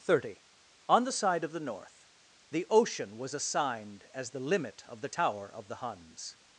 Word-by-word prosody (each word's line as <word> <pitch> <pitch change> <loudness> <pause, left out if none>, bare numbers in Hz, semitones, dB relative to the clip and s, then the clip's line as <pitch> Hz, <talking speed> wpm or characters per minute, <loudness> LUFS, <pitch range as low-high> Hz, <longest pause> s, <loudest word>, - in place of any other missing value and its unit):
Thirty - - +2 0.5
On - - +9
the 265 - -2
side 190 -9 +2
of 165 - -3
the 170 - -5
North, 155 - -10 0.4
the 345 - -2
ocean 220 - +4
was 135 +3 -6
assigned 105 -7 -1
as 130 -2 -6
the 135 - -8
limit 150 +10 -1
of 120 -3 -15
the 140 - -5
tower 105 -12 -1
of 110 -3 -14
the - - -11
Huns. 90 -9 -9
130 Hz, 180 wpm, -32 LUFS, 110-170 Hz, 0.5 s, On